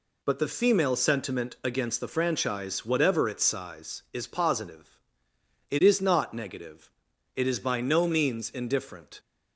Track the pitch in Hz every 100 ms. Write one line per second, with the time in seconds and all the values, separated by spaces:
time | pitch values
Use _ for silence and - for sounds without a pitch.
0 | _ _ - 135 147 - 247 208 143 127
1 | - 139 135 127 123 - 131 127 120 -
2 | 117 - 170 160 123 101 98 - 110 127
3 | 165 170 113 101 - 101 90 80 80 -
4 | _ 123 117 - 170 131 92 80 - _
5 | _ _ _ _ _ _ _ 147 190 196
6 | 190 170 123 113 104 95 82 78 - _
7 | _ _ _ - 131 117 127 123 123 160
8 | 175 160 143 113 113 131 120 135 - 87
9 | 78 - _ _ _